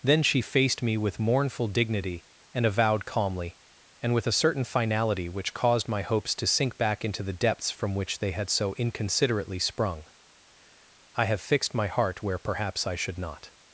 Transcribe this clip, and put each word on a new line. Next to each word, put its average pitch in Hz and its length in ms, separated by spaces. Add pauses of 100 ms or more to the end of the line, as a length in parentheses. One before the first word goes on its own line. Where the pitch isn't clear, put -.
Then 151 200
she 139 180
faced 135 400
me 113 160
with 107 220
mournful 123 480
dignity 101 580 (280)
and 120 120
avowed 110 400
calmly, 92 520 (440)
and 120 120
with 117 120
a 117 60
certain 151 320
finality 110 680
which 95 240
caused 120 340
my 107 140
hopes 107 340
to - 120
sink 131 300
back 107 280
into 107 160
the 98 120
depths 107 360
from 101 240
which 98 260
they 101 120
had 98 180
so 98 260
inconsiderately 110 840
sprung, 90 460 (1080)
"I 117 100
have 104 140
fixed - 360
my 107 100
heart 98 400
where 92 140
perhaps 98 500
I 90 80
should 87 220
not. 82 340 (220)